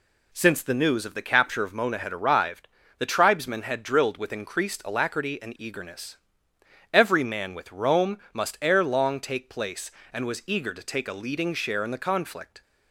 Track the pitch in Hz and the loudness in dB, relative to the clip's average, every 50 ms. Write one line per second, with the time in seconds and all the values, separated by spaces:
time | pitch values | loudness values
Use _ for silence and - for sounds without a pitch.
0 | _ _ _ _ _ _ _ - - 175 156 - - - 123 123 151 160 127 113 | _ _ _ _ _ _ _ 4 6 6 6 6 0 -2 0 2 2 2 2 0
1 | 101 104 98 - - - 123 127 - - - 120 104 92 95 110 120 123 113 101 | -2 -6 -8 -10 -4 4 4 4 4 4 0 -4 -4 -4 -4 -4 -2 -2 -2 -4
2 | 104 101 92 87 101 131 147 117 87 85 87 - - _ _ _ _ _ _ _ | -6 -8 -6 -2 2 4 4 4 2 0 -6 -12 -20 _ _ _ _ _ _ _
3 | 127 - - - 175 196 214 165 127 127 113 110 104 - 127 117 110 - 127 151 | -4 -2 4 6 6 6 6 2 -2 -6 -6 -6 -4 -6 -6 -6 -4 2 4 4
4 | 143 113 101 - 107 - - 107 104 - - 170 190 202 - - - 101 104 117 | 4 4 0 -2 -6 -6 -6 -8 -8 -4 -2 -2 -2 -2 -4 -8 -8 -4 0 0
5 | 143 165 - 156 143 139 143 - 117 113 - - 107 113 101 101 90 85 - - | 0 0 -2 -4 -4 -4 -8 -8 -10 -14 -12 -10 -12 -10 -10 -10 -12 -12 -14 -14
6 | - - - _ _ _ _ _ _ _ _ _ _ _ - - _ _ - 190 | -14 -16 -16 _ _ _ _ _ _ _ _ _ _ _ -20 -20 _ _ 6 6
7 | 233 196 190 160 135 113 110 107 98 92 92 85 - - 95 90 110 131 156 175 | 6 6 4 2 2 0 -2 -4 -4 -6 -8 -10 -12 -12 -8 0 2 4 4 4
8 | 185 196 202 202 - - _ 113 104 - - - 151 156 185 196 185 139 123 131 | 4 0 -2 -8 -12 -10 _ -4 -4 -4 -4 -2 2 4 4 4 4 4 2 2
9 | 135 135 139 131 - - 135 127 127 _ - 120 110 98 87 - - - _ - | 2 2 0 -4 -6 -6 -6 -6 -6 _ -6 -4 -4 -4 -4 -8 -12 -12 _ -20
10 | - - - 117 127 120 117 - - - 208 196 135 107 87 90 - - - 135 | -20 -10 -6 -4 -4 -4 -4 -6 -4 -4 -4 -2 -2 -4 -8 -8 -12 -6 -6 -4
11 | 127 - 95 98 110 123 143 156 170 170 165 - - 123 104 104 107 113 127 127 | -4 -4 -8 -6 -6 -6 -4 -2 -2 -2 -2 -4 -4 -2 -2 -2 -2 -2 -6 -4
12 | - 180 190 190 170 - - - 92 _ _ - _ _ _ _ _ _ | -2 -2 -2 -2 -2 -6 -10 -14 -16 _ _ -20 _ _ _ _ _ _